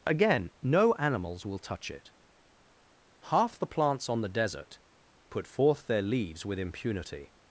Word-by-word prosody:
Again 160 - +4
no 190 - +6
animals 95 - -2
will 100 -1 -6
touch - - -8
it. - - -16 1.1
Half 230 +2 +2
the 185 - -2
plants 145 -6 0
on 115 -1 0
the 105 - -3
desert 105 -3 -3 0.5
put - - -6
forth 145 +1 +2
their 105 - +2
leaves 100 -6 -3
with 100 -1 -4
impunity. 95 - -6
115 Hz, 145 wpm, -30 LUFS, 95-150 Hz, 1.1 s, no